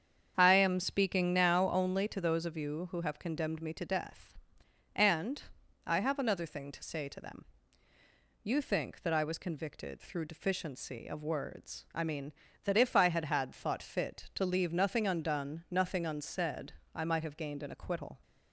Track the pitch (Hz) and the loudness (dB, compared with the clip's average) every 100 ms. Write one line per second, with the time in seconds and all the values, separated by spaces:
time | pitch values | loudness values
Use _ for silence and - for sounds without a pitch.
0 | _ _ _ - 180 190 196 180 - - | _ _ _ 6 8 10 6 4 0 2
1 | 190 185 175 180 180 175 190 185 185 185 | 2 2 2 4 6 6 4 4 2 0
2 | 208 202 170 165 165 160 147 151 175 175 | 0 0 2 2 0 -4 -4 -4 -4 -2
3 | 165 - 175 160 160 160 160 - 170 185 | -2 -4 -4 -2 -2 -2 -6 -6 -2 -2
4 | - - - - - - - _ _ - | -4 -16 -20 -20 -20 -20 -20 _ _ 2
5 | 208 160 196 285 - - - _ - 170 | 4 4 -2 -6 -10 -20 -20 _ -2 0
6 | 233 277 247 185 170 147 139 - - 156 | 0 0 0 0 -2 -6 -10 -12 -8 -6
7 | 143 - - - - - _ _ _ _ | -6 -4 -6 -8 -18 -20 _ _ _ _
8 | _ _ _ _ 190 277 - 185 120 - | _ _ _ _ 0 0 2 0 0 -4
9 | 170 160 151 165 185 151 151 - 143 - | 0 0 0 -2 -4 -4 -6 -8 -10 -10
10 | - 175 156 - 196 185 151 123 - 113 | -8 -6 -6 -2 -2 -2 -6 -10 -10 -10
11 | - 151 151 156 131 - - - - - | -8 -6 -2 -2 -4 -10 -14 -16 -10 -4
12 | 165 147 139 - - _ - 196 247 220 | -4 -4 -8 -12 -20 _ 0 2 4 6
13 | 180 165 147 147 131 - 160 139 - - | 4 2 0 0 0 -4 -2 -2 -2 -4
14 | 147 - - - 185 180 175 170 190 233 | -4 -6 -12 -2 0 0 0 2 2 2
15 | 214 170 160 147 139 160 - 180 180 180 | 0 0 0 -2 -2 -8 -2 0 0 0
16 | 170 151 - - 165 127 135 - _ 165 | -2 -4 -6 -4 -2 -4 -10 -14 _ -6
17 | 160 165 151 143 151 147 139 135 - 170 | 0 0 -2 -6 -6 -6 -8 -8 -6 -4
18 | - 135 _ _ _ | -6 -12 _ _ _